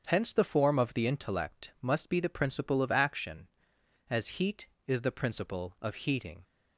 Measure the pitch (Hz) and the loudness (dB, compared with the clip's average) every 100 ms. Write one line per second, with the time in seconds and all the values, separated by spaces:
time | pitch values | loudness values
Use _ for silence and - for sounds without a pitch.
0 | - 175 226 - - 151 139 143 120 - | 2 2 4 2 4 4 4 4 2 2
1 | 117 143 - 95 78 _ - _ 123 147 | 0 0 -2 -2 -4 _ -20 _ 0 0
2 | - 175 170 - 139 - - 135 131 131 | 0 -2 -2 0 0 0 0 2 2 2
3 | 143 - - 80 - _ _ _ _ _ | 2 -2 -10 -12 -16 _ _ _ _ _
4 | _ 117 - - 185 - - _ - 127 | _ -2 -2 -2 -2 -2 -16 _ -2 0
5 | 127 - 123 - 98 92 90 - 110 - | -2 -2 -2 -2 -4 -6 -6 -6 -6 -4
6 | - 131 82 87 - _ _ | -2 -2 -4 -14 -20 _ _